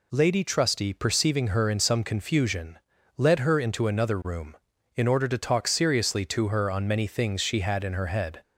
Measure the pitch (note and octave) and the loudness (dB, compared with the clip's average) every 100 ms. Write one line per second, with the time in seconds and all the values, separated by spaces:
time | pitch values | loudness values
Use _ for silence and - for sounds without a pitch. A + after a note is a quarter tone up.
0 | _ B2+ E3 F#3+ F3+ - B2 - G2+ F#2 | _ 2 2 2 0 0 0 0 -4 -2
1 | A#2 - - C#3+ A#2+ A2 A2 G#2 - A#2 | 0 2 0 0 0 2 2 0 0 0
2 | G#2+ A2 - D#3 A#2 F#2 E2 E2+ _ _ | 0 -4 0 0 2 -2 -8 -16 _ _
3 | _ - C#3 E3 C3+ D#3 A#2 G#2 A2+ G#2 | _ 0 2 4 2 0 0 0 0 2
4 | A2+ G2 F2+ E2+ D#2 - _ _ _ - | 0 -2 -4 -6 -8 -16 _ _ _ -2
5 | A#2+ C3 C3 B2+ - B2 - - E3 C3 | 2 2 0 -4 0 -2 0 0 2 2
6 | G2+ G#2+ F#2+ - G#2+ G#2+ G2+ F#2+ G2+ G#2+ | 0 -2 -2 -2 0 0 0 -2 0 0
7 | G#2+ - A2+ G2 - A2+ F#2 G2+ F#2+ F2+ | -2 -2 -2 -2 -2 -2 0 -2 -2 -4
8 | F2+ G#2 E2 D#2+ _ | -2 -2 -4 -8 _